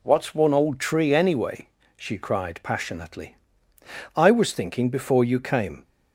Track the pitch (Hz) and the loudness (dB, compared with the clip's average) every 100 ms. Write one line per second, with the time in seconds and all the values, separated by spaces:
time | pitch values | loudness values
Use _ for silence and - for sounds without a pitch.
0 | - 156 - 156 156 143 151 131 - 160 | 2 0 0 0 2 2 0 -2 -2 0
1 | 156 147 185 139 90 - - _ _ _ | 2 2 2 0 -4 -8 -18 _ _ _
2 | - 101 - 104 90 85 - 107 - 85 | -10 -10 -4 -4 -4 -10 -6 -6 -6 -10
3 | 85 87 80 _ _ _ _ _ - - | -12 -14 -16 _ _ _ _ _ -20 -20
4 | - - 175 233 190 - 90 - 123 131 | -8 6 6 6 2 -2 -6 -2 -2 -2
5 | - 127 120 127 - 135 92 73 _ _ | 2 2 4 0 0 -2 -2 -8 _ _
6 | _ | _